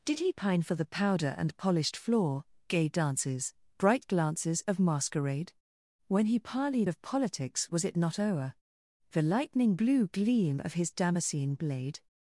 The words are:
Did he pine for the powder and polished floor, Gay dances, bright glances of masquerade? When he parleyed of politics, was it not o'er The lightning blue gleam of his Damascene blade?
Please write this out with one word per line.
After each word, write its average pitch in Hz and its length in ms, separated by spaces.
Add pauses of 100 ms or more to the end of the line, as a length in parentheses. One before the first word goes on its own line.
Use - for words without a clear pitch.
Did 302 160
he 359 140
pine 185 300
for 170 120
the 160 100
powder 175 520
and 165 200
polished 175 380
floor, 165 500 (220)
Gay 160 220
dances, 135 640 (240)
bright 220 320
glances 165 540
of 190 180
masquerade? 147 720 (560)
When 208 200
he 233 120
parleyed 254 500
of 175 140
politics, - 720
was 170 120
it 190 140
not 170 220
o'er 165 360 (580)
The 160 100
lightning 226 520
blue 226 340
gleam 196 560
of 160 80
his 170 180
Damascene 165 640
blade? 135 460 (220)